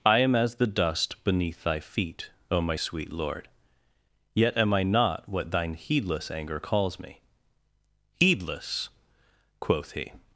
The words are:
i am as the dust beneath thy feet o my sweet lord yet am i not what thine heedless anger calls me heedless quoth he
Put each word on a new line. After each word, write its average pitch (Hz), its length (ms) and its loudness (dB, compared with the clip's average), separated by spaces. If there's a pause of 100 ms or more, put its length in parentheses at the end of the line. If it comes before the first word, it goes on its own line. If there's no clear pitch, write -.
i 110 140 6
am 127 160 4
as 117 200 2
the 123 120 2
dust 90 560 -2
beneath 90 400 0
thy 80 160 0
feet - 520 -6 (200)
o 87 120 2
my 82 160 -2
sweet 78 380 -6
lord 78 360 -6 (840)
yet 113 220 2
am 107 160 4
i 98 100 4
not 98 440 2
what 90 240 -4
thine 85 240 -2
heedless 90 560 -2
anger 78 280 -6
calls 98 400 -2
me - 220 -16 (1000)
heedless 87 680 0 (720)
quoth - 340 -2
he 64 200 -10 (220)